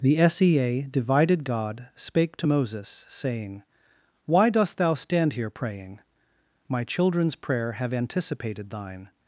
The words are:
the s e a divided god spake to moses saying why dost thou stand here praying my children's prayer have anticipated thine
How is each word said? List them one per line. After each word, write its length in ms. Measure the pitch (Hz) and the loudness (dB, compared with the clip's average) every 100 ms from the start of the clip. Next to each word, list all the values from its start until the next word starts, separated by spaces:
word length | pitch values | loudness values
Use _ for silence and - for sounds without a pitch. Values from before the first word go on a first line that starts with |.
the 160 | 131 151 | 2 4
s 220 | 165 - | 4 6
e 160 | 185 151 | 4 4
a 300 | 123 123 139 | 2 -2 -2
divided 540 | 131 120 139 165 180 | -2 2 4 4 2
god 420 | 131 117 107 110 123 | 0 -2 -4 -8 -16
spake 400 | - - 165 165 - | -16 -2 0 0 0
to 100 | |
moses 600 | 147 147 120 107 98 - - | 0 2 0 -4 -12 -16 -16
saying 540 | - 131 117 101 98 _ _ _ _ _ _ - | -6 -4 -4 -8 -12 _ _ _ _ _ _ 0
why 220 | 170 226 | 4 4
dost 280 | 220 202 - | 4 0 2
thou 180 | 170 | 0
stand 380 | 156 - 175 160 | 0 0 2 2
here 180 | 120 110 | 0 -6
praying 480 | - 117 101 95 104 _ _ _ _ _ _ _ | -6 -8 -6 -12 -16 _ _ _ _ _ _ _
my 160 | 127 | -4
children's 500 | 117 - 180 175 170 | -2 0 2 2 0
prayer 380 | - - 123 117 | -2 -2 -2 -2
have 200 | 107 123 | -4 -2
anticipated 760 | 120 120 185 - 139 113 101 101 | -2 -2 -4 -4 -6 -6 -8 -10
thine 380 | 110 98 92 98 _ | -10 -10 -12 -16 _